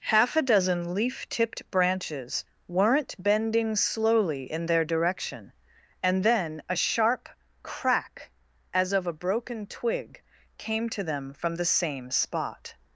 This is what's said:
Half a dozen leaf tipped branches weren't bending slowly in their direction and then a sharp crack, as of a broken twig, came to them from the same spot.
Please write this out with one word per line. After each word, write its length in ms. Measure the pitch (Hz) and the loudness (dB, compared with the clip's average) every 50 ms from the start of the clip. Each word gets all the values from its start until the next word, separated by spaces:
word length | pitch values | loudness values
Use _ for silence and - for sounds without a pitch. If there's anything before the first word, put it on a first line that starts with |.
| - | -2
Half 300 | - 226 214 233 254 - | 2 4 4 4 4 2
a 60 | 311 | 0
dozen 540 | 277 247 226 196 180 185 180 175 175 170 180 | 4 4 4 4 4 2 0 0 -2 -2 0
leaf 340 | 196 226 254 254 - - _ | 0 0 -2 -2 -6 -10 _
tipped 400 | - - 226 226 - - - _ | 0 0 0 0 -2 -14 -14 _
branches 760 | - 185 180 180 190 190 - - 156 139 123 123 - - - _ _ _ _ | 2 2 2 4 2 -2 -4 -6 -6 -6 -6 -6 -6 -8 -8 _ _ _ _
weren't 480 | - 175 180 196 220 254 302 277 - - - | -4 2 2 4 4 4 2 0 -2 -12 -2
bending 560 | 175 202 208 214 226 226 214 226 226 220 220 | 2 2 2 4 2 2 2 2 2 2 0
slowly 760 | 214 - - - 226 220 220 226 226 202 170 147 135 131 - | 0 -2 -2 -2 0 2 4 4 4 4 2 0 -2 -4 -4
in 140 | - 165 170 | -4 -4 0
their 180 | 160 165 165 160 | 2 2 2 2
direction 720 | 156 165 160 165 175 185 - - - 143 117 101 - _ _ _ _ _ _ _ _ _ _ | 2 0 2 2 0 0 -2 -8 -8 -8 -10 -12 -16 _ _ _ _ _ _ _ _ _ _
and 220 | - 185 185 190 185 | 0 0 2 4 4
then 400 | 220 240 214 170 156 156 160 - | 4 4 2 0 -2 -6 -8 -6
a 80 | - 185 | -4 -4
sharp 540 | 180 - - - 240 220 226 254 - _ - - _ _ _ _ _ | -2 -2 -2 0 2 2 2 2 0 _ -20 -20 _ _ _ _ _
crack, 720 | - - - - - 262 240 170 - - _ - - _ _ _ _ _ _ _ _ _ - | -12 -12 -12 -2 0 2 2 2 -2 -6 _ -18 -20 _ _ _ _ _ _ _ _ _ 0
as 200 | 185 185 180 196 | 0 0 2 0
of 120 | 190 180 | 0 0
a 80 | 180 160 | 0 -4
broken 540 | 156 180 180 202 240 233 - 240 220 208 | -2 0 0 0 0 -2 -4 -8 -8 -8
twig, 540 | - - - - 233 202 147 117 - - - _ _ _ _ _ _ _ | -10 -10 -4 -2 0 0 -2 -4 -8 -16 -20 _ _ _ _ _ _ _
came 320 | - - - 220 220 233 226 | -12 -6 -4 -2 -2 -2 -2
to 140 | - 214 185 | -2 -4 -2
them 300 | 160 147 143 135 135 143 | -2 -2 -2 -4 -6 -8
from 220 | - - 170 170 | -4 -2 -2 0
the 100 | 165 175 | 0 -2
same 440 | 170 - - 175 156 143 135 123 127 | 0 0 0 0 -2 -4 -6 -6 -4
spot. 640 | - - - - - 165 147 117 110 - _ - - _ _ _ _ | -4 -4 -2 -2 -2 -2 -2 -4 -6 -10 _ -18 -18 _ _ _ _